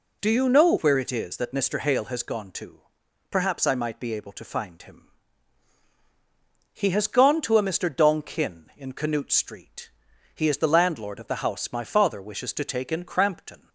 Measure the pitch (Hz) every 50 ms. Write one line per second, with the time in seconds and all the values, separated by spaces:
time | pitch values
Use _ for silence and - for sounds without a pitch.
0 | _ _ _ _ - 214 226 247 262 254 247 285 339 349 254 - - 151 143 135
1 | 127 - 127 117 98 87 - - 123 - - 139 131 - - 127 107 147 139 120
2 | 110 101 135 160 - - 127 113 104 95 _ - 110 87 82 - _ _ _ _
3 | _ _ _ _ _ _ - 190 180 196 175 - - 151 135 127 120 117 110 _
4 | 131 117 110 107 - 101 - - 113 - - 131 107 92 85 85 - - 85 71
5 | _ _ _ _ _ _ _ _ _ _ _ _ _ _ _ _ _ _ _ _
6 | _ _ _ _ _ _ _ _ _ _ _ _ _ _ _ - - 196 170 208
7 | 202 - - 247 262 277 302 330 - - 220 214 202 196 180 - - 170 135 -
8 | 156 151 156 156 147 - - - 151 107 85 82 80 - _ - 139 131 127 -
9 | 156 156 151 147 139 - - - - - - 95 85 _ _ - - - _ _
10 | _ _ _ _ _ _ _ - 156 156 147 - 165 147 151 165 180 180 160 113
11 | 107 104 101 107 113 _ 127 - - 120 98 - - - - 120 113 - - 208
12 | 208 165 117 101 95 104 104 - 127 120 - - 143 - - 127 127 - 160 165
13 | 175 - - - 196 202 180 - _ - 98 - _ _